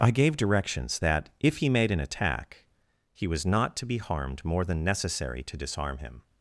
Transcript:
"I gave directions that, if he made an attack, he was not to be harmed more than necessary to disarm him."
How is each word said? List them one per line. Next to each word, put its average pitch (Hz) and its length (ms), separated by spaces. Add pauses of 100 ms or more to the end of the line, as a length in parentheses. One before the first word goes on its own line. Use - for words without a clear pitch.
"I 117 60
gave 139 260
directions 101 640
that, 78 300 (120)
if 147 160
he 143 120
made 113 220
an 90 80
attack, - 640 (500)
he - 140
was 82 180
not 107 320
to - 80
be 120 120
harmed 69 480
more 85 180
than 80 220
necessary 71 580
to - 140
disarm 69 400
him." 62 240 (200)